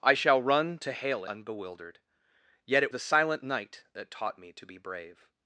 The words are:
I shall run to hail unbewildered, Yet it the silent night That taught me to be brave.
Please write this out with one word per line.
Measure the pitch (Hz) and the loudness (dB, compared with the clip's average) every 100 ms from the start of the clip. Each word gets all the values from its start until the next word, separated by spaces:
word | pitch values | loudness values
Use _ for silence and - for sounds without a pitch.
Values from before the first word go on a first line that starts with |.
I | 131 | 4
shall | 139 156 135 | 4 6 6
run | 127 143 165 170 | 6 2 2 -4
to | 143 | -8
hail | 127 135 127 95 | -6 -4 -4 -6
unbewildered, | 104 110 107 92 87 85 - _ _ _ _ _ _ | -10 -10 -10 -10 -12 -16 -18 _ _ _ _ _ _
Yet | - 135 | 2 2
it | 139 | 2
the | 123 | -2
silent | - 151 160 156 | 2 4 4 -2
night | 131 131 101 - _ | -4 -4 -6 -16 _
That | - 98 | -14 -14
taught | - 107 - | -8 -8 -8
me | 90 | -18
to | - 92 | -18 -18
be | 92 | -16
brave. | 92 90 85 87 _ _ | -12 -10 -12 -18 _ _